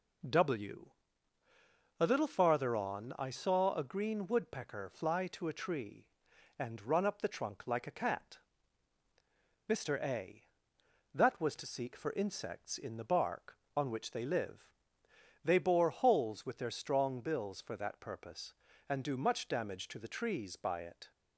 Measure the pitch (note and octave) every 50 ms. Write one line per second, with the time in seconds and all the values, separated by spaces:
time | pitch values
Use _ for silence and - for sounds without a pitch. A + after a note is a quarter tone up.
0 | _ _ _ _ - C3 A2+ D#3+ F3+ C#3+ B2+ G#2 G2+ G2 - - - - _ _
1 | _ _ _ _ _ _ _ _ _ _ _ _ _ _ _ _ _ _ _ _
2 | E3 E3+ B3 C#4 D#4 - - - F#3 E3 D#3 C#3 C3 B2 A#2 G#2+ G2 G2 G2 G2+
3 | G#2+ B2+ - - C3 C3+ C3 - - F#3+ F#3 F#3 F#3+ F#3+ - - C#3 B2+ - G3
4 | G#3 A3 A3 G#3+ G3 E3+ A#3+ A#3 F#3 _ - C3+ A#2+ - - G#2 G2 F#2 - -
5 | D#3+ D#3 E3 F3+ F#3 F3 - - F3 D#3+ D3+ - - - F3 D3 A2+ G2+ G#2+ G2+
6 | - _ _ _ _ _ _ - - _ _ - C3+ A#2 A2+ A2+ G2+ A#2 D3+ F3
7 | G3 G3+ G3+ - - G3+ - - C3 G#2 G2+ _ - B2+ A#2+ A#2+ - D3 - -
8 | A3 A#3+ D3 - - _ - - _ _ _ _ _ _ _ _ _ _ _ _
9 | _ _ _ _ _ _ _ _ _ _ _ _ _ - A3 - - - D3 -
10 | - C#3 C3 A2 F#2+ F#2 G2+ - _ _ _ _ _ _ _ _ _ _ _ _
11 | _ _ - C3+ G#3+ B3+ - - D#3+ D3 - - - - - - A#2+ B2 - -
12 | - D3+ - - G3+ G3+ - - - F2+ F2 - _ - - - - A2 A2+ A2+
13 | A2 - F3 F3 A#2+ F2 F2+ - _ - - _ _ _ _ D3 C#3+ B2+ A2+ A2
14 | - - - A#2+ A#2 C#3 F3 E3 G#2 - G#2 G#2 - - _ _ _ _ _ _
15 | _ _ - - - - _ _ - C#3+ F3 F#3 C#3+ F#3 F3 E3+ E3+ D#3+ - -
16 | - B3+ G#3+ D#3 A#2+ A2 G#2+ - - C3 A#2+ - C3 A#2 - - - - C#3+ C3+
17 | C#3 C3+ C3 B2 A2+ D#3 D#3+ C3 G#2 G2+ F#2 - - - A2+ F#2+ G2+ G#2 - _
18 | - - F#2+ - - F2 E2+ - - - _ _ _ _ - - _ - C#3+ C3+
19 | B2 D3 C3+ B2+ C#3+ A#3 B3 - - _ D#3 A#2+ A2+ G2+ F#2+ F#2 - - - A2
20 | G2+ A2+ - - A#3 A#3 G3+ C3+ G2+ F#2 - - - G2 F2 E2+ E2+ E2+ - _
21 | - - _ _ _ _ _